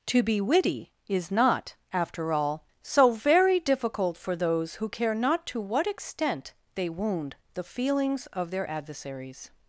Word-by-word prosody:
To 245 -1 +4
be 215 -2 +1
witty 325 - +2 0.2
is 185 -3 -2
not, 240 +5 +3 0.2
after 170 -2 -2
all, 150 0 -1 0.2
so 265 -4 +6
very 350 - +5
difficult 230 - 0
for 180 0 -4
those 165 -1 -1
who 220 0 -4
care 230 -1 -1
not 300 +9 +1
to 235 - -4
what 240 - 0
extent 305 - -4 0.2
they 185 -3 -2
wound 170 -5 -4 0.2
the 180 - -5
feelings 275 - -1
of 180 -2 -4
their 190 -1 -3
adversaries. 140 -4 -9
205 Hz, 155 wpm, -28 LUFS, 165-260 Hz, 0.2 s, so